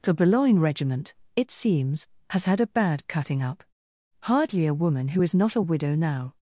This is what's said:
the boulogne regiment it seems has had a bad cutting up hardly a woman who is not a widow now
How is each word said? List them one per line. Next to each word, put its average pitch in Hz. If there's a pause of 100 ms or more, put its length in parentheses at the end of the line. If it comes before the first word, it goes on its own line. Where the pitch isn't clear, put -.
the 180
boulogne 220
regiment 147 (220)
it 247
seems 147 (240)
has 185
had 190
a 240
bad 185
cutting 139
up 127 (580)
hardly 233
a 151
woman 143
who 180
is 175
not 202
a 226
widow 151
now 139 (180)